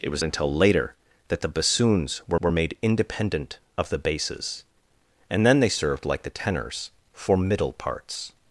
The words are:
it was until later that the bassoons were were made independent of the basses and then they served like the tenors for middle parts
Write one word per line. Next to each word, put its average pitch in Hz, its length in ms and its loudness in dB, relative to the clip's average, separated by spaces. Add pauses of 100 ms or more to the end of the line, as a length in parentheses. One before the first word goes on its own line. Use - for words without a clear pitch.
it 69 80 -4
was 73 140 -2
until 76 300 -2
later 85 420 4 (320)
that - 140 -2
the 87 60 -4
bassoons 85 800 0
were 85 120 2
were 87 120 2
made 82 320 0
independent 107 760 -2 (180)
of 90 120 -2
the 80 100 -4
basses - 640 -6 (640)
and 107 160 2
then 135 160 6
they 117 80 4
served 71 360 -2
like 71 180 -2
the - 80 -8
tenors - 600 -6 (220)
for - 240 2
middle 92 360 0
parts - 600 -10 (180)